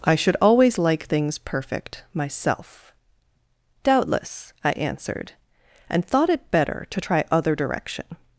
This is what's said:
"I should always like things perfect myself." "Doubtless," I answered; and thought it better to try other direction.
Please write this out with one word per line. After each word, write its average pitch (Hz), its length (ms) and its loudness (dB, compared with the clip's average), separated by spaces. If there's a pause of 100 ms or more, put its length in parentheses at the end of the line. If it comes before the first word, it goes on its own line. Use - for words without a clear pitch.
"I 160 120 4
should 175 260 2
always 240 380 6
like 160 240 2
things 151 340 -2
perfect - 720 -8
myself." - 800 -4 (920)
"Doubtless," - 680 0 (120)
I 151 80 0
answered; - 640 -6 (580)
and 175 120 2
thought 302 280 2
it - 180 -2
better - 400 0
to 190 120 -6
try 165 300 -2
other 160 240 2
direction. 135 520 -6 (340)